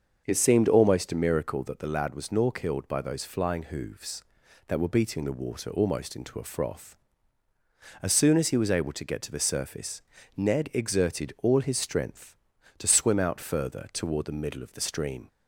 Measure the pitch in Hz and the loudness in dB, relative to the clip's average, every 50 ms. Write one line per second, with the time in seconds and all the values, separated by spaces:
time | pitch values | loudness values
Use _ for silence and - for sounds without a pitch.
0 | _ _ _ _ _ - 98 - - - 120 117 110 - - 113 110 101 95 92 | _ _ _ _ _ -2 0 2 4 6 6 6 6 8 8 8 8 8 6 4
1 | - - 85 82 85 82 82 78 78 - - 69 64 69 71 _ - 76 76 76 | 2 -2 -2 0 2 2 2 2 0 -2 -6 -6 -6 -6 -10 _ -6 -4 -2 -2
2 | 73 76 65 73 69 - 101 107 117 123 - - - 87 71 69 67 _ 71 69 | -4 -4 -6 -10 -10 -2 0 0 0 0 -2 -2 -4 -2 -4 -4 -4 _ -4 -4
3 | 65 64 67 67 - - - 95 92 87 87 82 80 - - 71 60 53 52 - | -4 -4 -6 -8 -10 -8 -4 -2 -2 -2 -2 -4 -6 -8 -8 -8 -8 -8 -12 -14
4 | - - - - _ _ _ _ _ _ - _ _ - - 78 85 87 - 117 | -14 -12 -12 -14 _ _ _ _ _ _ -20 _ _ -4 -2 0 0 2 2 2
5 | 110 - - 80 73 71 67 62 64 62 60 - - - - 85 107 98 80 - | 2 2 -4 -6 -4 -6 -6 -6 -8 -8 -8 -8 -10 -6 0 0 2 2 0 -4
6 | - - - - 64 - - - - - - - 73 57 - - - - - _ | -6 -8 -12 -12 -12 -10 -12 -12 -12 -8 -4 -4 -4 -4 -6 -10 -18 -20 -20 _
7 | _ _ _ _ _ _ _ _ _ _ _ _ _ _ _ _ - - - - | _ _ _ _ _ _ _ _ _ _ _ _ _ _ _ _ -20 -20 -16 -8
8 | - 95 - - 143 147 156 165 156 - - 123 110 101 98 85 76 71 73 - | -2 0 2 6 6 6 6 6 4 2 2 2 2 2 2 2 0 -2 -6 -10
9 | 71 - 71 - - - 76 73 - - - 69 67 - - - - - - - | -6 -6 -6 -6 -6 -10 -6 -4 -2 -2 -2 -2 -4 -6 -10 -12 -12 -12 -12 -14
10 | _ _ _ - - _ _ - 98 104 107 151 151 - - 127 113 107 101 98 | _ _ _ -20 -20 _ _ 0 2 2 2 2 -2 -2 -4 -4 -4 0 2 2
11 | 90 85 - - 76 67 - - - 117 127 135 131 135 127 - - - - 82 | 2 2 0 -4 -8 -8 -8 -2 2 4 4 4 2 0 -2 -4 -4 -2 -2 -2
12 | 65 - - - - - _ _ _ _ _ _ _ - _ _ - - - - | -2 -4 -10 -16 -20 -20 _ _ _ _ _ _ _ -20 _ _ 0 4 4 4
13 | - 117 104 98 92 87 - - - - - 78 67 64 - - - - - - | 4 4 4 4 2 0 -2 -6 -6 -4 -2 -2 -2 -4 -6 -10 -12 -10 -8 -6
14 | - 85 78 76 76 - 76 76 76 73 - 67 62 - - - - - - 85 | -4 -2 -2 -2 -2 -4 -4 -4 -4 -6 -6 -8 -12 -12 -8 -6 -6 -4 -2 -4
15 | 76 71 65 62 - - _ _ _ | -4 -4 -4 -8 -12 -16 _ _ _